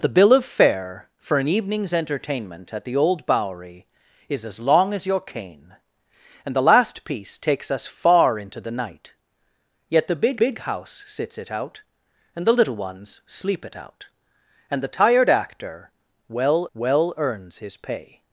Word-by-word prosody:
The - - +1
bill 200 +6 +7
of 265 -1 +6
fare 95 - +1
for 150 - 0
an 135 0 0
evening's 200 +1 -1
entertainment 135 - -5
at 105 - -7
the 125 +1 -7
Old 160 +4 +1
Bowery 90 -2 -3 0.4
is 135 -6 -2
as 110 -2 -4
long 165 - +3
as 190 -2 -3
your 190 -1 0
cane, 90 - -13 0.7
and - - -7
the - - +1
last - - +6
piece 100 - -4
takes 145 -3 -1
us 135 -3 0
far 170 -10 +4
into 100 -1 -11
the 115 - -9
night, 115 -10 -8 0.8
yet 160 -1 +2
the 170 -4 -3
big 245 -3 +1
big 230 0 +1
house 410 - -6
sits 420 - -3
it - - -10
out, 425 - -8 0.5
and 170 - -7
the 235 +2 +4
little 220 - +3
ones 100 0 -8
sleep 195 -2 +1
it - - -13
out - - -16 0.6
and 140 -1 -3
the 135 - -6
tired 245 +3 +5
actor - - -1 0.4
well 145 +9 0
well 140 +9 +1
earns 105 - -4
his 100 -3 -8
pay. - - -11
140 Hz, 170 wpm, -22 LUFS, -, 0.8 s, bill